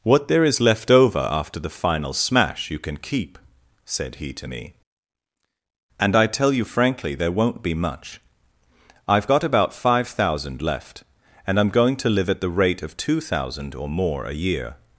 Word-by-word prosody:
"What 140 +5 +4
there 165 - +4
is 145 -3 +3
left 110 -1 +3
over 130 -3 +7
after - - -3
the - - -7
final 75 -6 -3
smash - - +1
you 75 - -6
can 75 -1 -8
keep," - - -6 0.5
said - - -5
he - - -9
to - - -11
me; 65 -2 -11 1.2
"and 105 +1 +2
I 110 0 +6
tell 135 +5 +1
you 125 -4 0
frankly 120 - -1
there 85 +2 -1
won't 110 +5 -1
be 85 -2 -2
much. 85 0 -6 0.9
I've 100 0 +3
got 140 +6 +3
about 155 -7 +2
five 125 -1 +1
thousand 75 - -3
left, - - -6 0.4
and 95 +2 +1
I'm 105 0 +3
going 120 +5 +3
to 130 -2 -1
live 100 -2 0
at 95 -2 -1
the 95 - -2
rate 90 -2 +1
of 80 +2 -10
two 155 +1 -1
thousand 70 - -6
or 75 - -8
more 75 -3 -3
a - - -7
year. 90 +5 -4
100 Hz, 185 wpm, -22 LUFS, 80-120 Hz, 1.2 s, over